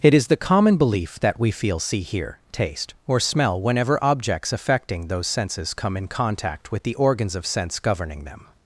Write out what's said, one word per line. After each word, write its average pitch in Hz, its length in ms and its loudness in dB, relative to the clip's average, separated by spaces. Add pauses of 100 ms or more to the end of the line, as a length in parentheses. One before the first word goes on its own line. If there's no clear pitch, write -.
It 147 140 8
is 139 120 4
the 156 100 4
common 202 400 4
belief 104 420 0
that 107 200 2
we 113 120 2
feel, 95 280 -2
see, 101 220 -4
hear, - 380 -6 (120)
taste, - 440 -4 (100)
or 127 140 0
smell 110 420 0
whenever 123 420 2
objects 127 480 0
affecting 104 560 -2
those 90 200 -2
senses 98 480 -4
come 95 200 -4
in 95 120 -6
contact 104 640 -4
with 107 100 -4
the 117 140 -4
organs 113 400 2
of 90 100 -6
sense 90 340 -4
governing 82 440 -2
them. 67 240 -18 (180)